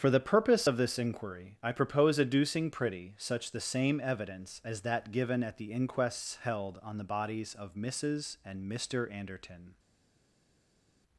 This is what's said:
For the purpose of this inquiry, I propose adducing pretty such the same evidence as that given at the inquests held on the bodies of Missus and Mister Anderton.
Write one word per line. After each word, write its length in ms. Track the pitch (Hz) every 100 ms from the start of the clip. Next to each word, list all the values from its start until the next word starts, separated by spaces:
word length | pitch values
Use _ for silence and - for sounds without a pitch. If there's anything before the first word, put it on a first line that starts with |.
For 80 | 139
the 180 | 131 -
purpose 400 | 208 220 233
of 140 | - 120
this 220 | 123 -
inquiry, 560 | 120 107 104 90 92 104
I 80 | 120
propose 480 | 120 139 143 151 143
adducing 500 | 131 139 143 165 160
pretty 440 | - 117 92 92 104
such 320 | - 120 -
the 120 | 117
same 380 | - 131 135 147
evidence 640 | 127 120 101 95 92 -
as 180 | 113 110
that 300 | 120 117 110
given 320 | 113 123 123
at 140 | 113 -
the 140 | 107
inquests 680 | 117 127 - 120 - - -
held 360 | 123 110 98 92
on 160 | 107 104
the 120 | 98
bodies 440 | 104 107 110 107
of 200 | - 101
Missus 640 | 98 117 - 147 147 147 -
and 240 | 98 95 98
Mister 400 | 117 - 127 113
Anderton. 640 | 101 98 92 - 87 90 92 _ _ _ _ _ _ _ _ _ _ _ _ _